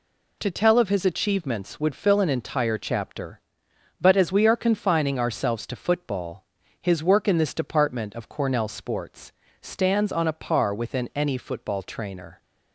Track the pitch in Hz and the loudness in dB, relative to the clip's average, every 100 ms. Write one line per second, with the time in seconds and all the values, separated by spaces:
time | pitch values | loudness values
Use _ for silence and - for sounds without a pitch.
0 | _ _ _ _ 202 - 220 226 190 196 | _ _ _ _ -6 2 4 4 4 2
1 | 185 - 214 196 139 110 98 - 156 - | 0 -2 -2 0 0 -4 -6 -2 -2 0
2 | 208 202 180 131 - 139 117 110 - 110 | 2 4 2 0 -2 -2 0 -2 -2 -2
3 | 98 - 85 107 _ _ _ _ _ _ | -2 -8 -10 -12 _ _ _ _ _ _
4 | 175 190 175 190 214 226 233 226 202 160 | 4 4 2 4 4 2 0 0 2 2
5 | 143 135 120 - 131 113 - 123 - 175 | 0 0 -2 -2 -2 -2 -6 -6 -2 -2
6 | - 98 85 85 _ _ _ _ 175 165 | -2 -6 -6 -10 _ _ _ _ 0 0
7 | 165 202 202 170 160 - 151 156 147 127 | 4 2 4 0 0 -2 0 2 2 0
8 | 107 117 - - 139 123 107 - - 104 | -6 -8 -12 -4 -2 0 -2 -6 -6 -6
9 | 85 - - _ _ _ - - 185 202 | -6 -16 -20 _ _ _ -18 -2 0 2
10 | 208 165 165 156 - 156 107 104 117 131 | 0 0 -2 -4 0 2 2 -2 -4 -4
11 | 120 143 147 127 - 123 - 98 95 - | -4 -2 -2 -2 -4 -6 -4 -4 -6 -8
12 | 104 92 90 90 _ _ _ | -8 -8 -14 -18 _ _ _